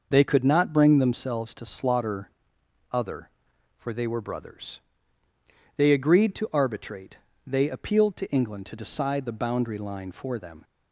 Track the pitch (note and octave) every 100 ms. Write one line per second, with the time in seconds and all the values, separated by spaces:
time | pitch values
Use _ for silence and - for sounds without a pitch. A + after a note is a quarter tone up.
0 | _ C#3 C#3 C#3 C3 D#3 E3+ D3+ D3+ D3
1 | B2+ A#2+ C3 A#2 A2 - - - C3 B2
2 | A2+ G2 F#2+ _ _ _ _ _ _ B2
3 | G#2 D2+ - _ _ _ _ _ A#2+ A2
4 | A#2 A#2 G2+ E2+ - - - - _ _
5 | _ _ _ _ _ _ _ - D3 C#3
6 | C#3 F3 G#3+ - G#3+ D3+ C3 A2+ - G2+
7 | F#2+ - _ _ - C3+ C#3+ C3+ - G#3
8 | G#3+ - - C3+ A#2 G2+ F#2+ A2 A#2 -
9 | C#3 C#3+ B2+ G#2+ A#2+ B2 A#2 G#2 G#2 G2
10 | F#2 - C3+ A#2+ F2+ D#2+ _ _ _